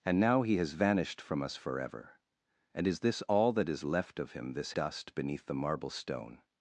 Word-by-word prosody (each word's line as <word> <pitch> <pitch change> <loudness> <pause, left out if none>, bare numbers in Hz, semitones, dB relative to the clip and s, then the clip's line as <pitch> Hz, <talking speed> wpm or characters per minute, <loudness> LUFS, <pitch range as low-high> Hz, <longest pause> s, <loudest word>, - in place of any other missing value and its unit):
And 90 0 +3
now 120 +5 +7
he 110 -4 +3
has 85 -5 0
vanished 100 -4 +2
from 70 - -2
us 70 - -5
forever. 65 -1 -7 0.5
And 85 +3 0
is 90 -4 +1
this 120 -1 +2
all 105 +3 +5
that 105 -5 +1
is 75 -2 -3
left 85 +5 -1
of - - -5
him 65 +2 -8
this - - -4
dust - - -3
beneath 70 +1 -4
the - - -4
marble 75 +3 -2
stone? - - -7
85 Hz, 210 wpm, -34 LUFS, 70-105 Hz, 0.5 s, now